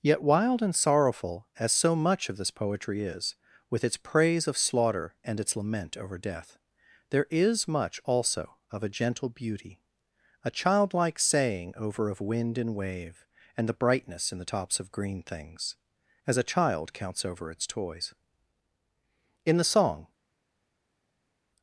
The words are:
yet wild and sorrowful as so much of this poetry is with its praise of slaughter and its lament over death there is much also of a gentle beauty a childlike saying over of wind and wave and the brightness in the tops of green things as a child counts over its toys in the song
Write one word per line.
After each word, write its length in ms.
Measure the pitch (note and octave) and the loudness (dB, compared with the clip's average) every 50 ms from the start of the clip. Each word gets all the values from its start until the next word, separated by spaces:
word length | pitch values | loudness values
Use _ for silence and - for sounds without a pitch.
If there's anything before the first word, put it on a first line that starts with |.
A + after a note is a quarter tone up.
yet 220 | - C#3+ D3+ - C#3+ | 6 4 4 4 6
wild 400 | D3 D3 E3+ A3 B3 B3+ A#3 A3+ | 6 6 6 6 2 2 2 0
and 100 | F#3+ E3 | 0 0
sorrowful 720 | - - D#3 C#3+ D3 C#3 B2+ A#2 - - F2+ F2 F2+ - _ _ - | 2 4 4 4 6 4 4 2 0 -6 -6 -6 -8 -12 _ _ -2
as 120 | A2+ A2 | 0 2
so 240 | - - - E3 E3 | 2 4 4 4 4
much 320 | D#3+ D#3 F3 F#3+ - - | 4 2 2 2 0 -2
of 100 | - F#2+ | -8 -6
this 140 | G2+ F#2+ - | -4 -6 -6
poetry 520 | _ - A2 G2+ G2+ G#2 - - G2+ G#2 G#2 | _ -2 -2 -2 -2 -4 -4 -4 -4 -4 -4
is 320 | F#2 - F2+ - - - _ _ _ - _ _ _ | -4 -6 -6 -6 -8 -8 _ _ _ -20 _ _ _
with 140 | B2 A2+ - | -2 0 0
its 140 | A#2+ - | 0 -2
praise 500 | - _ - - D#3 D#3+ E3 E3 E3+ D#3 | -4 _ 2 4 4 4 4 2 0 -2
of 100 | D#3 C#3 | -2 0
slaughter 580 | - - - - B2 A#2 A2+ G#2 F2+ D#2 E2+ _ _ _ | 0 0 2 2 4 2 2 2 -2 -6 -8 _ _ _
and 160 | A#2+ A2 G#2 | -6 -4 -2
its 160 | G2+ - - | -2 -2 -2
lament 400 | A2 G2+ G#2+ A2 G#2 F#2 - - | -2 -2 -4 -4 -4 -6 -8 -10
over 220 | - G#2 F#2+ F#2+ | -10 -10 -10 -10
death 400 | F2+ - G#2 F2 E2 - - - _ _ _ _ _ _ _ - _ _ _ | -6 -6 -6 -6 -6 -12 -16 -20 _ _ _ _ _ _ _ -20 _ _ _
there 160 | - C3+ C#3+ _ | 0 0 0 _
is 380 | D#3+ D#3+ F3+ A3 A#3 G#3+ - | 2 2 2 2 2 0 -2
much 340 | - D#3 C#3+ G#2+ F2 - - _ | -2 0 -2 -2 -2 -6 -8 _
also 520 | - B2 B2 A#2 - - - - - _ _ _ _ | 0 0 2 2 0 -2 -2 -6 -8 _ _ _ _
of 120 | - G2+ A2 | -8 -6 -6
a 60 | G2+ | -6
gentle 400 | G2+ - A#2 A#2+ A#2 - - B2 | -2 -2 -2 -2 0 -2 -6 -8
beauty 540 | A#2 - B2 A2 G#2+ F#2+ - F#2+ F2+ _ _ _ _ _ _ _ _ _ _ _ _ _ - | -8 -6 -6 -6 -6 -6 -10 -16 -20 _ _ _ _ _ _ _ _ _ _ _ _ _ -6
a 80 | - | -6
childlike 680 | - - - F3+ G3 G#3 G3+ F#3+ - F3 E3+ E3 D3+ - | -4 0 2 4 4 4 4 2 2 0 0 0 0 0
saying 540 | - - - D3 C3+ A#2+ G2+ F2+ F2 F#2 - | 2 2 4 4 2 2 0 -2 -6 -10 -8
over 320 | - A2 G#2+ G#2 - A2 G#2 | -6 -6 -6 -2 0 -2 -2
of 100 | F#2+ - | -2 -4
wind 380 | G2+ G2+ A#2 A#2 A#2 A#2 A#2 | -4 -2 0 0 0 -2 -2
and 180 | B2 A#2+ A2+ A2 | -2 -4 -4 -4
wave 520 | G2+ G2 F#2+ F#2 F2+ F2 E2 E2+ - _ _ _ _ - _ _ | -4 -4 -4 -4 -6 -10 -12 -16 -20 _ _ _ _ -20 _ _
and 140 | - A#2 A2 | -2 -2 -2
the 60 | A2+ | 0
brightness 560 | _ B2 A#2+ B2+ C3+ - - E2+ F2 - - | _ 2 2 2 2 -2 -8 -8 -6 -6 -6
in 80 | F#2+ F2+ | -6 -6
the 60 | F2+ | -6
tops 340 | - - G2+ F#2 - - - | -4 -4 -4 -2 -2 -4 -4
of 120 | F#2 F#2 | -4 -6
green 300 | - - G2+ G2 G2 F#2 | -6 -4 -4 -4 -4 -6
things 540 | F2+ - - D#2+ D2+ D#2 F2 - - - - _ _ _ _ _ _ _ _ _ _ | -8 -10 -10 -10 -10 -14 -12 -10 -10 -10 -10 _ _ _ _ _ _ _ _ _ _
as 120 | - A#2 | 0 0
a 60 | B2+ A#2+ | 0 0
child 500 | - - F3+ E3+ C#3+ F#2+ D#2 D#2+ - - | 0 2 2 2 2 2 -2 -4 -8 -10
counts 300 | - G#2+ F#2 F#2 - - | -10 -10 -8 -6 -6 -6
over 280 | F#2+ F2 - E2+ D#2+ | -6 -6 -8 -10 -12
its 160 | E2 _ - | -8 _ -8
toys 480 | - - A2+ G2 F2 D#2 E2 - - - _ _ _ _ _ _ _ _ _ _ _ _ _ _ _ _ _ _ _ _ _ _ _ _ _ _ | -6 -6 -6 -6 -6 -8 -10 -12 -12 -12 _ _ _ _ _ _ _ _ _ _ _ _ _ _ _ _ _ _ _ _ _ _ _ _ _ _
in 120 | E3 F3 | 2 4
the 60 | F3 F3 | 4 4
song 440 | - - A3 F#3 A2+ D#2 D2+ D#2+ _ _ _ _ _ _ _ _ _ _ _ _ _ _ _ _ _ _ _ _ _ _ _ _ _ _ _ _ _ _ _ | 4 4 4 4 4 0 -4 -10 _ _ _ _ _ _ _ _ _ _ _ _ _ _ _ _ _ _ _ _ _ _ _ _ _ _ _ _ _ _ _